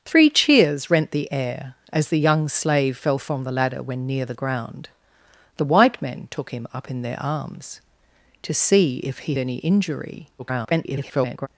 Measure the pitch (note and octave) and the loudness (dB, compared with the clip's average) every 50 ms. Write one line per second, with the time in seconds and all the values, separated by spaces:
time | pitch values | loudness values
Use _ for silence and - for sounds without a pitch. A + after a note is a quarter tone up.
0 | _ - - D#4+ D#4 D4+ D4+ - - - D4 B3+ F3+ D3 D3 C#3 - - F3 D#3 | _ 4 6 6 6 8 6 2 4 6 6 6 6 4 2 -4 0 2 2 2
1 | D#3+ - - D3 C#3+ - - C#3 C3 B2 B2 C3 C3+ C3 - _ _ - - D#3 | 2 2 -2 -4 -4 -2 -4 -4 -2 -4 -6 -8 -10 -14 -16 _ _ -4 -2 -2
2 | D3+ - D#3+ D#3 D3 D#3 D#3 D#3+ D#3 D3 - - - D#3 D3 D3 C#3 C3+ B2+ - | 0 2 0 2 4 4 4 4 0 -2 -4 -4 -2 0 2 2 2 0 -2 -2
3 | - D3+ C3+ C3 - - D3+ C3 C3 C3 C3 - C3 C3 B2+ C3+ B2+ B2+ B2+ B2+ | 0 0 0 0 -2 -4 -6 -4 -4 -4 0 0 0 0 -2 -6 -8 -8 -6 -6
4 | B2+ C3 C3+ C3+ C3 A#2+ A#2+ - C3+ C3+ C3 B2 A2+ - - - - - _ _ | -4 -4 -2 -4 -4 -4 -6 -6 -4 -4 -4 -4 -6 -8 -12 -14 -16 -18 _ _
5 | _ _ _ _ _ _ _ _ _ _ _ - D3+ C#3 D#3 F#3+ A#3 B3+ - - | _ _ _ _ _ _ _ _ _ _ _ -4 0 4 6 6 6 6 4 -2
6 | - B2+ B2+ - - - - - C3+ - - A#2+ A#2 - - B2+ - - C3+ B2 | -8 -8 -8 -10 -12 -10 -8 -8 -8 -6 -8 -10 -10 -8 -10 -12 -10 -8 -8 -6
7 | A#2+ A#2+ - - - C#3 D3+ D3 - - - - - - - - _ _ _ _ | -6 -6 -6 -4 -4 -4 -4 -4 -6 -8 -12 -14 -14 -16 -18 -18 _ _ _ _
8 | _ _ _ _ _ _ _ _ - - - - - - G3 G3+ F#3 C#3+ B2 C3 | _ _ _ _ _ _ _ _ -8 -6 -2 -2 2 4 4 4 4 4 0 -4
9 | - C3+ C3 - - - C#3 C3+ B2+ B2+ B2 - - D#3+ G3 G3+ F#3 - C#3+ - | -6 -8 -8 -8 -6 -4 -4 -2 -2 -4 -6 -2 0 2 2 2 2 0 -4 -6
10 | - - - - D3 _ _ - B2 - B2+ B2 A2+ - E3 E3 - - C#3 C#3 | -8 -10 -12 -14 -16 _ _ -14 -6 -4 -4 -4 0 0 0 -2 0 -2 -6 -6
11 | C3+ - - C#3+ B2+ B2+ - - C#3 - _ | -6 -2 0 0 0 0 -2 -10 -12 -12 _